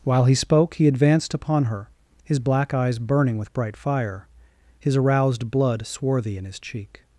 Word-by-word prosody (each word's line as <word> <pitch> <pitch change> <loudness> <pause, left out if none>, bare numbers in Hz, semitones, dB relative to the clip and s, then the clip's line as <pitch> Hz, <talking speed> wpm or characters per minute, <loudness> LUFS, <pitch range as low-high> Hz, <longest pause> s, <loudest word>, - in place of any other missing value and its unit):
While 130 -2 +3
he 135 +1 +6
spoke 155 +5 +2
he 155 -3 +4
advanced 145 +4 +3
upon 155 -2 0
her, 110 -2 -6 0.4
his 150 -3 -1
black 135 +3 -1
eyes 125 -2 0
burning 125 0 0
with 105 -1 -9
bright 110 -5 -5
fire, 110 - -5 0.5
his 140 -2 -1
aroused 135 -3 +1
blood 120 -4 0
swarthy 125 -6 -3
in 95 - -11
his 95 0 -13
cheek. 105 -4 -13
130 Hz, 175 wpm, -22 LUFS, 110-140 Hz, 0.5 s, he